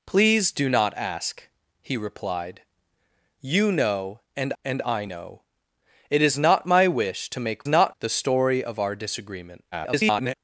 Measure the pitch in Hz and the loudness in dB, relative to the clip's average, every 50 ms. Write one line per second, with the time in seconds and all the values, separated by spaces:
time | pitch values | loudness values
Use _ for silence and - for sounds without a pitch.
0 | _ - - 190 214 220 220 220 - - - - 143 135 127 117 107 101 - - | _ 2 4 6 6 6 6 4 2 0 0 0 0 2 4 4 2 2 -2 -4
1 | 113 95 85 85 - - - - - _ _ _ _ _ _ _ _ - 135 113 | -6 -6 -6 -6 -6 -8 -8 -10 -20 _ _ _ _ _ _ _ _ -6 -6 -4
2 | 107 104 _ - - 98 90 87 87 90 101 - _ _ _ _ _ _ _ _ | -4 -6 _ -8 -6 -4 -4 -4 -6 -8 -12 -16 _ _ _ _ _ _ _ _
3 | _ _ _ _ _ _ _ _ - 131 151 196 214 214 190 156 123 107 101 98 | _ _ _ _ _ _ _ _ -6 -2 0 2 2 2 2 2 2 0 0 -2
4 | 95 95 104 - _ _ _ 139 131 135 - _ _ 139 131 135 - 120 117 104 | -4 -8 -10 -14 _ _ _ -6 -6 -6 -6 _ _ -6 -4 -4 -2 -2 -2 -4
5 | 104 98 90 85 87 92 92 - _ _ _ _ _ _ _ _ _ _ _ _ | -4 -8 -10 -10 -12 -14 -16 -18 _ _ _ _ _ _ _ _ _ _ _ _
6 | _ _ 143 147 151 147 131 139 147 160 190 - - 180 180 180 190 185 156 123 | _ _ 2 4 4 2 2 2 4 4 4 4 4 2 4 4 4 4 2 0
7 | 107 95 90 - - - - 127 120 113 110 _ - 143 151 165 190 - - _ | -2 -2 -4 -6 -10 -10 -8 -6 -4 -4 -6 _ -2 2 4 4 4 2 0 _
8 | - 113 - - - 139 131 131 131 131 131 127 - - 110 107 101 101 104 101 | -6 -4 -4 -2 0 0 2 2 2 2 2 0 -2 -4 -4 -2 -2 -2 -2 -6
9 | 107 104 - - 104 101 98 92 87 87 87 - _ _ 90 82 80 - - - | -6 -8 -8 -8 -8 -10 -10 -10 -10 -14 -18 -20 _ _ -8 -6 -4 -2 -2 0
10 | 214 214 107 104 135 123 131 _ | 2 2 2 2 0 -4 -4 _